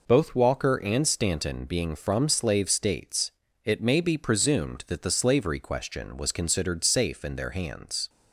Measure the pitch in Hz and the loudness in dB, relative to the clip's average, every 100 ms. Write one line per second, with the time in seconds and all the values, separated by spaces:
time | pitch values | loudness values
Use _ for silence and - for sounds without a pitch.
0 | - 127 160 123 123 135 139 131 104 117 | 6 4 4 4 4 4 2 0 0 0
1 | 151 - 107 78 73 64 65 85 85 76 | 0 0 0 0 -4 -6 -4 -2 -2 -4
2 | - 101 151 - 113 104 92 - 104 82 | 0 2 2 2 2 2 2 0 0 -2
3 | - - - _ _ _ - 107 113 151 | -4 -4 -4 _ _ _ -4 0 2 2
4 | 175 156 - 107 139 135 69 64 - 87 | 2 -2 0 2 2 2 -2 -8 -8 -6
5 | 92 - 123 139 95 69 - 67 - - | -2 0 2 2 0 -4 -4 -8 -6 -10
6 | 50 65 71 - 82 - 90 85 - - | -10 -6 -6 -2 -2 0 0 0 2 2
7 | 98 - 71 67 64 95 90 - - - | 0 -4 -8 -6 -6 -6 -6 -8 -10 -8
8 | - _ _ | -8 _ _